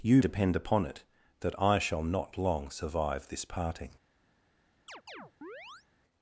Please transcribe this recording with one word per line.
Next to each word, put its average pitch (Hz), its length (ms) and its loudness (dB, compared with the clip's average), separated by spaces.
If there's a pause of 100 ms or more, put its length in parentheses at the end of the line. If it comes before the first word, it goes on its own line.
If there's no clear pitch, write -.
You 123 220 8
depend 98 360 4
upon 104 300 0
it - 180 -12 (380)
that 90 180 -2
I 98 200 4
shall 80 240 -2
not 85 340 -2
long 82 340 -2
survive 76 580 -4
this - 160 -10
parting." 82 460 -6 (2250)